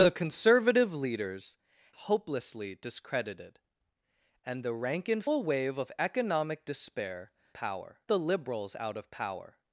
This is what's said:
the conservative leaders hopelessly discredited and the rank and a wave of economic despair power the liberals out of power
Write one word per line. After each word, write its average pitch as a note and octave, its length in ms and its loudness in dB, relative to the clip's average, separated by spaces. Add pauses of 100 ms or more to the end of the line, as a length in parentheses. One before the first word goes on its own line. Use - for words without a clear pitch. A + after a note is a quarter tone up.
the F3+ 80 8
conservative A3 840 6
leaders G#2+ 640 -4 (320)
hopelessly A#2+ 840 -2
discredited G#2 800 -6 (840)
and B2+ 200 -6
the A#2+ 80 0
rank B2+ 360 -2
and A3 220 0
a D4+ 80 2
wave C3+ 400 0
of C3 180 -6
economic D#3+ 640 -2
despair F#2+ 680 -6 (220)
power F#2+ 560 -8
the G#3 100 2
liberals C3 560 -2
out A2 220 -6
of G#2+ 140 -12
power F#2 480 -8 (140)